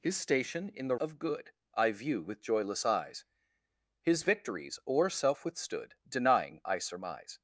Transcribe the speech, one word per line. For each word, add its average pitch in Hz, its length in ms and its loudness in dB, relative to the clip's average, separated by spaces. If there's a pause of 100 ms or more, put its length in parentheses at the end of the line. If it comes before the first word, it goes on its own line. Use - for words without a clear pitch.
His 185 160 -2
station 156 520 0
in 131 180 -8
the 127 120 2
of 156 180 -2
good 156 360 -6 (220)
I 113 180 4
view 110 300 -2
with 98 200 -8
joyless 104 420 0
eyes; 98 380 0 (800)
His 170 220 2
victories 82 600 -2
o'er 151 240 2
self - 360 0
withstood - 500 -6 (140)
Denying 123 560 2
I 92 140 0
surmise. 85 540 -8 (120)